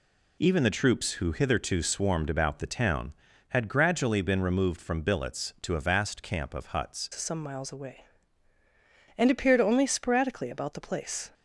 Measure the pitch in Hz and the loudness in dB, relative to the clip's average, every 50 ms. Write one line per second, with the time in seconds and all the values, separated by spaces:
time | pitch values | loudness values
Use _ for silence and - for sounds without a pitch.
0 | _ _ _ _ _ _ _ _ - 175 185 180 131 123 - - - 131 120 120 | _ _ _ _ _ _ _ _ 2 4 4 6 4 2 2 4 4 4 4 4
1 | - - - - 92 85 80 - 139 127 123 95 - - 101 87 78 - - - | 0 -6 -4 -2 -2 -2 0 0 2 2 2 0 2 0 -2 0 0 -2 -2 0
2 | 98 98 90 82 78 73 78 78 80 76 73 - - - - - 123 98 78 62 | 0 0 2 0 0 -2 0 0 0 0 -2 -4 -8 -8 -4 -2 0 0 0 -2
3 | 62 65 - _ _ _ _ _ _ _ - 127 113 98 - 131 156 175 180 - | -4 -8 -14 _ _ _ _ _ _ _ -2 -2 -2 0 2 2 2 2 2 0
4 | 143 117 107 104 90 95 95 95 92 90 90 95 95 92 82 - - - 87 80 | 0 0 2 2 2 2 0 2 2 2 2 2 2 2 0 -2 -6 -6 -4 -2
5 | 76 98 101 78 65 62 - - - - - _ - - 87 78 76 87 90 101 | 0 0 0 0 -2 -6 -6 -8 -8 -10 -10 _ -6 -4 -4 -2 0 0 0 0
6 | 107 - - - - - - 82 69 64 - 67 - - - 80 65 - - - | 0 -4 -8 -12 -8 -6 -6 -6 -6 -6 -8 -10 -10 -6 -6 -6 -6 -6 -10 -12
7 | - - - - - - 165 160 151 139 139 135 135 - 143 135 143 127 123 - | -12 -10 -10 -10 -8 -8 -8 -8 -8 -8 -10 -10 -10 -12 -12 -12 -14 -14 -16 -18
8 | - _ _ _ _ _ _ _ _ _ _ _ _ _ _ _ _ _ _ _ | -20 _ _ _ _ _ _ _ _ _ _ _ _ _ _ _ _ _ _ _
9 | _ _ _ - 233 254 277 - - 269 254 240 208 196 233 262 277 254 - - | _ _ _ 2 4 4 4 4 4 4 6 6 6 4 4 4 4 2 0 -2
10 | - 247 240 247 269 262 - - - 120 123 - 139 151 _ 160 - - 190 160 | 0 0 2 2 0 -2 -4 -8 -10 -8 -6 -6 -6 -6 _ -10 -8 -6 -8 -8
11 | - - - - - - _ _ | -6 -8 -10 -10 -10 -12 _ _